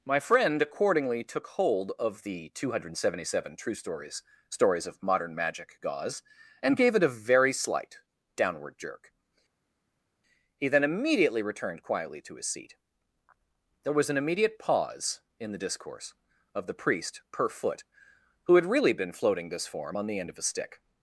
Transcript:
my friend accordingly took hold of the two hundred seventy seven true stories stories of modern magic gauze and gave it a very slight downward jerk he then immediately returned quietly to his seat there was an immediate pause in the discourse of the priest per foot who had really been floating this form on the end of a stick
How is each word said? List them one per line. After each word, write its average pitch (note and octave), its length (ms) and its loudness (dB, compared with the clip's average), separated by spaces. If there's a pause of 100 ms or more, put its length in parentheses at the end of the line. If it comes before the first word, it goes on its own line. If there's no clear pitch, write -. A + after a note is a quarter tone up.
my C#3 160 2
friend F#3+ 400 4
accordingly D3 640 2
took - 240 -8
hold G2+ 540 0
of A2 240 -2
the E2+ 260 -8
two C3+ 220 -4
hundred E2 240 -6
seventy F2 360 -2
seven D#2+ 260 -4
true A2 180 -4
stories D2+ 480 -8 (260)
stories F2+ 380 2
of - 160 -14
modern F2 320 0
magic E2 460 -6
gauze D#2 420 -6 (400)
and C4+ 140 2
gave B3 180 4
it G3 80 6
a D3+ 60 4
very B2 420 4
slight - 480 -4 (380)
downward D#2 400 -2
jerk - 360 -14 (1400)
he C#3+ 100 -2
then C#3+ 160 4
immediately E3 580 2
returned G2+ 400 -6
quietly D#2+ 400 -4
to - 140 -16
his A#1 100 -12
seat - 300 -10 (1080)
there C#3+ 100 0
was D3 160 4
an C#3+ 80 0
immediate F3+ 400 0
pause D2+ 640 0 (180)
in G#2+ 120 -6
the G2 60 -6
discourse E2+ 560 -8 (400)
of F#2 120 -6
the F#2+ 80 -6
priest - 480 -2 (100)
per B2 160 0
foot - 360 -4 (600)
who F3 120 8
had E3+ 100 6
really G#3 260 4
been F2+ 220 -4
floating F2+ 340 0
this E2 180 -6
form D#2+ 320 -8
on G#2 120 -4
the G#2 100 -4
end F2 120 -6
of - 100 -16
a - 40 -8
stick - 380 -6 (200)